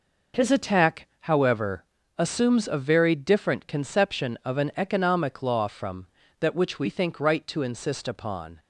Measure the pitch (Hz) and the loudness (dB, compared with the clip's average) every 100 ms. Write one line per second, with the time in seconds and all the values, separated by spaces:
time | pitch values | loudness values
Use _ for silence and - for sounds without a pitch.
0 | _ _ _ - 233 269 - 196 160 - | _ _ _ -2 2 2 4 4 4 2
1 | - _ - 151 131 110 104 92 _ _ | -20 _ 0 4 4 2 -2 -4 _ _
2 | _ - 170 - 240 240 - 147 131 160 | _ -4 -4 2 2 2 0 -4 2 4
3 | 165 160 135 208 - 127 - 151 143 208 | 4 2 2 2 2 -4 -4 -6 -2 0
4 | 196 - 131 113 131 135 143 - 185 196 | 0 -2 -6 -6 -4 -2 -2 -4 -2 0
5 | 180 180 147 - 127 120 104 - 101 92 | 2 2 -2 -4 -2 0 -2 -4 -8 -8
6 | 92 _ _ _ 160 151 180 - 147 - | -14 _ _ _ -4 -2 -4 -2 -6 -2
7 | 175 - 147 160 - 160 127 117 - 135 | -4 0 0 0 -4 -4 -4 -4 -6 -6
8 | - 113 110 92 80 82 | -8 -8 -8 -8 -10 -16